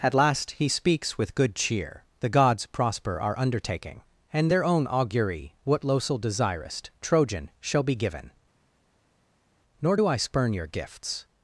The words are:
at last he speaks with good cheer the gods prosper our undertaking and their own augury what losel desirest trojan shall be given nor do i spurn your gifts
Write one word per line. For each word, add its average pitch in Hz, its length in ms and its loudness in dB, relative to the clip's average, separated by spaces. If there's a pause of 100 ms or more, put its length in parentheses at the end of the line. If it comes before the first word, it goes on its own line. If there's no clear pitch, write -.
at 131 120 2
last 139 360 2
he 147 160 0
speaks - 520 0
with - 160 -2
good 127 180 2
cheer - 520 -4 (160)
the 127 80 0
gods 127 360 4
prosper 104 540 -2
our 104 180 -2
undertaking 117 640 -4 (320)
and 156 160 2
their 180 160 2
own 165 220 2
augury 110 680 -2 (100)
what 143 200 0
losel 135 340 0
desirest 104 720 -4 (120)
trojan 107 580 2
shall - 240 -2
be 135 120 0
given 90 360 -6 (1500)
nor 165 160 4
do 214 140 4
i 135 80 2
spurn 123 360 0
your 85 140 -4
gifts - 600 -8 (160)